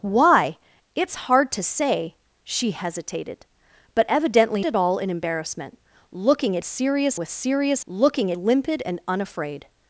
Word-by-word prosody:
"Why 240 +12 +5 0.4
it's 365 - -2
hard 260 +1 +3
to 195 - -2
say" 180 - -1 0.3
she 235 -4 -1
hesitated, 170 -3 -8 0.5
but 225 -1 +5
evidently 225 -8 +3
at - - -2
all 185 -1 +2
in 195 -1 -3
embarrassment, 165 +5 -5 0.3
looking 225 - +1
at 175 - -4
serious 275 -2 -1
with 170 -1 -6
serious 275 - -1
looking, 240 - +1
limpid 260 - +1
and 180 -1 -5
unafraid. 180 -6 -5
220 Hz, 135 wpm, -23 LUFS, 180-275 Hz, 0.5 s, Why